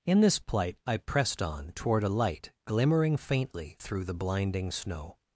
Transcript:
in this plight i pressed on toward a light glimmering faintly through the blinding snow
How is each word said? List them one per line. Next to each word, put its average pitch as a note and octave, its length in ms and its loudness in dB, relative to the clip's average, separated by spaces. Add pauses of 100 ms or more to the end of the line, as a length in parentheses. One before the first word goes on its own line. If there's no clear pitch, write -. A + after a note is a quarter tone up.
in F#3+ 180 6
this G#3+ 180 6
plight F2+ 380 -2 (100)
i A2+ 100 0
pressed - 460 0
on D#2 300 -6
toward A2 300 2
a G2+ 60 0
light G#2 420 -2 (140)
glimmering D3+ 520 2
faintly C3 600 -4
through F#2+ 280 -4
the F2+ 100 -4
blinding F#2 560 -2
snow E2+ 460 -8 (180)